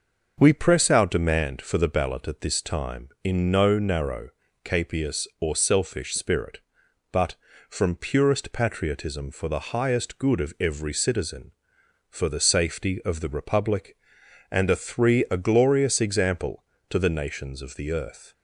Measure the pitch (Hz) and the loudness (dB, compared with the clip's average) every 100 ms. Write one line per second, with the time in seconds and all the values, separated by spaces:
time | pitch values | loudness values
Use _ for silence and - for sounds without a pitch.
0 | _ _ _ - 143 147 - 175 - 135 | _ _ _ 6 6 6 4 4 6 4
1 | 98 85 82 80 73 65 - 85 82 78 | 4 2 2 2 0 -6 -4 0 2 0
2 | 67 64 - - - - - 82 64 60 | -2 -4 -8 -6 -4 -4 -4 -6 -6 -10
3 | 65 _ 95 92 90 95 101 104 104 85 | -14 _ -2 0 2 4 4 2 0 0
4 | 69 58 57 _ _ _ - 90 85 82 | -2 -6 -10 _ _ _ -4 -2 -2 -4
5 | 76 - - _ 78 76 - 98 - - | -4 -6 -8 _ -4 -2 2 2 0 -8
6 | 62 - - 78 53 - _ _ _ _ | -8 -8 -2 -2 -2 -16 _ _ _ _
7 | _ 92 90 - _ - _ - 92 87 | _ -2 -2 -4 _ -20 _ 0 0 0
8 | - 139 139 135 - - 113 - 78 71 | -2 2 2 2 -4 -2 -2 -2 -4 -4
9 | 80 73 69 - 80 76 - 120 135 123 | -6 -8 -10 -6 -4 -4 -4 -4 0 -2
10 | - - 135 107 73 - 85 76 76 73 | -4 -2 0 0 -2 -2 -2 -2 -6 -2
11 | - 113 80 65 - _ _ _ _ _ | 0 -2 -4 -10 -16 _ _ _ _ _
12 | _ - 82 73 - 90 85 - 98 95 | _ -4 -4 0 2 2 0 -2 -4 -4
13 | - 80 78 71 - 107 107 101 - _ | -4 -4 -6 -6 -2 -2 0 -4 -6 _
14 | _ _ - - _ 95 95 90 - - | _ _ -20 -20 _ -2 2 0 -2 2
15 | 117 120 117 90 98 113 131 139 135 - | 4 4 2 0 4 4 6 4 2 0
16 | 110 104 95 90 71 50 _ _ _ 95 | 0 0 0 0 -6 -8 _ _ _ 0
17 | 87 78 71 - 67 65 67 - 71 80 | 0 0 -4 -8 -10 -12 -12 -8 -4 -4
18 | 62 - - _ | -6 -14 -20 _